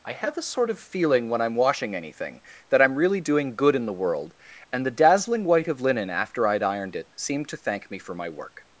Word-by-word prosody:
I - - -7
have 295 +2 -5
a 340 - -5
sort 250 -8 -1
of 225 - -3
feeling 155 -10 0
when 120 0 -1
I'm 115 0 -1
washing 125 -5 +1
anything, 80 -3 -10 0.3
that - - +7
I'm 135 0 +5
really 190 +6 +2
doing 150 -6 -1
good 145 +2 +4
in 120 -4 -2
the 105 - -4
world, 95 0 -4 0.4
and 125 +1 -3
the 130 - -1
dazzling 195 - +5
white 170 -2 +3
of 150 -6 -4
linen 125 -8 0
after - - -1
I'd 105 0 +1
ironed 95 -2 -3
it - - -8
seemed 145 +1 -4
to - - -8
thank 100 - -5
me 100 - -9
for - - -12
my 85 -1 -8
work." 80 - -15
130 Hz, 240 wpm, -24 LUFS, 105-165 Hz, 0.4 s, that